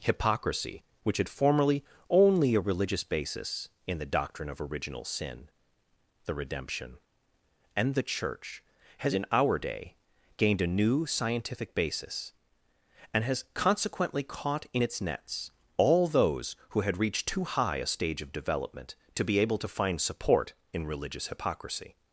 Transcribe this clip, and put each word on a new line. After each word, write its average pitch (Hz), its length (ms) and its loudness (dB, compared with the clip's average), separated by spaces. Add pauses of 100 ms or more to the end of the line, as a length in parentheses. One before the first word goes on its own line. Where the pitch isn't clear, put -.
Hypocrisy, - 800 0 (200)
which 104 140 0
had 95 120 0
formerly 143 560 4 (240)
only 180 460 6
a 107 40 6
religious 95 440 0
basis - 680 -4 (160)
in 87 140 -4
the 73 60 -6
doctrine 71 440 -2
of 71 100 -8
original 71 460 -6
sin, 67 440 -8 (760)
the 85 80 -4
redemption, 67 640 -8 (800)
and 123 180 0
the 135 80 2
Church, - 640 -6 (360)
has 143 140 0
in 98 180 0
our 120 280 4
day 52 340 -8 (440)
gained 104 220 4
a 92 60 4
new 107 400 2
scientific 117 680 -4
basis - 580 -4 (800)
and 113 100 2
has 127 300 -2
consequently - 720 0
caught 143 500 -6
in 123 100 2
its 120 200 -2
nets - 500 -6 (260)
all 165 300 6
those 95 480 2 (140)
who 107 120 2
had 95 160 0
reached 104 300 0
too 190 160 -2
high 110 340 0
a 64 100 -2
stage 80 340 -2
of 71 100 -10
development 69 640 -4 (200)
to 107 100 0
be 101 160 4
able 110 160 4
to 101 100 -4
find 95 340 0
support - 520 2 (200)
in 80 140 -2
religious 71 400 -6
hypocrisy. - 720 -8 (160)